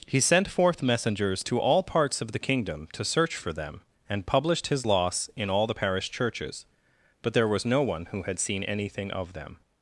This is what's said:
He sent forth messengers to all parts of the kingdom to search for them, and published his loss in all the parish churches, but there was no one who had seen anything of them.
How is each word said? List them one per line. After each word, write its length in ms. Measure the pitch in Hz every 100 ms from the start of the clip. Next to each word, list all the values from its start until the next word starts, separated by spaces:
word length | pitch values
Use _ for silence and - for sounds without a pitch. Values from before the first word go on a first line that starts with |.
| -
He 120 | 135
sent 300 | - 170 196
forth 340 | - 180 170
messengers 600 | 127 117 117 104 101 92
to 160 | - 120
all 240 | 123 165
parts 380 | - 165 143 -
of 100 | 113
the 80 | 107
kingdom 480 | - 131 92 76 78
to 120 | -
search 300 | 104 - 165
for 180 | - 90
them, 280 | 78 73 - _ _ _
and 160 | 101
published 420 | 92 135 156 165 -
his 180 | 143
loss 460 | 117 95 90 - -
in 160 | - 101
all 160 | 98 113
the 80 |
parish 360 | 113 101 95 -
churches, 560 | - 123 - 76 - - _ _ _ _ _
but 120 | 117
there 140 | 120 113
was 180 | 101 120
no 160 | 131
one 240 | 127 82 85
who 160 | 104
had 180 | 90 90
seen 240 | - 98
anything 480 | 98 104 101 - 98
of 220 | 95 87
them. 240 | 92 78 - _ _